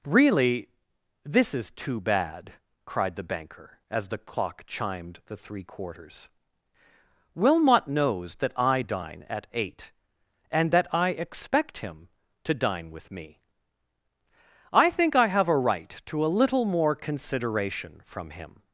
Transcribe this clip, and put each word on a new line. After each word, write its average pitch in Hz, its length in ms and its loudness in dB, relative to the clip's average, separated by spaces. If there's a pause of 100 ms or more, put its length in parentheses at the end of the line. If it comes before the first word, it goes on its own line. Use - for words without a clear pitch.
"Really 143 640 4 (540)
this 208 300 2
is 120 160 -4
too 120 320 -6
bad," 90 520 -2 (320)
cried 95 320 -2
the 90 120 -10
banker, - 520 -10 (100)
as 107 160 -4
the 107 100 -6
clock - 480 -6
chimed 90 600 -6
the 107 100 -10
three 101 260 -10
quarters; 85 680 -14 (1040)
"Wilmot 262 520 4
knows 127 500 0
that 131 200 -2
I 131 240 2
dine 90 480 -6
at 107 240 -8
eight, 107 400 -6 (580)
and 160 220 2
that 175 220 4
I 180 160 0
expect - 760 -4
him 85 240 -12 (360)
to 160 100 0
dine 92 360 -2
with 80 220 -14
me. 78 300 -14 (1300)
I 294 180 6
think 330 260 2
I 240 100 6
have 185 240 2
a 151 80 4
right 101 360 0 (120)
to 151 180 -2
a 160 80 0
little 254 320 2
more 165 320 2
consideration 107 1120 -4
from 82 240 -10
him. 78 320 -16 (120)